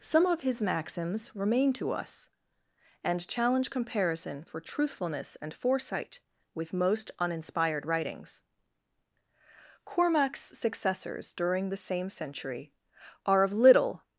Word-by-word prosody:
Some 320 +3 +5
of 345 -2 0
his 255 -5 +2
maxims 180 +4 0
remain 240 +7 +2
to 255 - -3
us, - - -4 0.7
and 175 0 -2
challenge 250 +2 +1
comparison 185 - -2
for 160 - -10
truthfulness 170 - -3
and 155 +1 -9
foresight 265 - -2 0.3
with 165 0 -7
most 190 +4 0
uninspired 165 -3 -1
writings. 165 0 -3 1.4
Cormac's 345 -9 +2
successors 205 -4 0
during 185 +2 -1
the 195 - -4
same 185 -1 +1
century 140 -5 -4 0.5
are 195 0 +5
of 195 - 0
little 260 - +6
195 Hz, 115 wpm, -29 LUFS, 165-255 Hz, 1.4 s, little